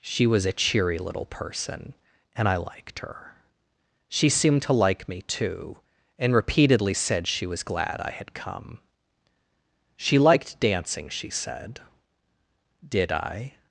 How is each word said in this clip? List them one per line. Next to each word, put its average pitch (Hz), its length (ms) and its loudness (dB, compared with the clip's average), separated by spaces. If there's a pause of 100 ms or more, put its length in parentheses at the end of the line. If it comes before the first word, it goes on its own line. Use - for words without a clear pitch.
She - 260 0
was 107 180 4
a 95 60 2
cheery 90 460 0
little 90 280 -6
person, - 680 -10 (420)
and 107 140 2
I 95 80 2
liked - 420 -10
her. - 360 -14 (720)
She - 180 2
seemed 143 360 4
to 139 100 0
like 98 340 2
me 92 140 -8
too, - 560 -6 (420)
and 123 160 2
repeatedly 117 580 4
said 87 340 -2
she - 180 -4
was 87 180 -6
glad 82 380 -4
I - 100 -6
had - 220 -14
come. - 460 -12 (1160)
She - 220 2
liked 135 420 4
dancing 90 480 -2
she - 220 -10
said. - 500 -10 (1080)
Did 90 240 2
I? 98 420 -6 (160)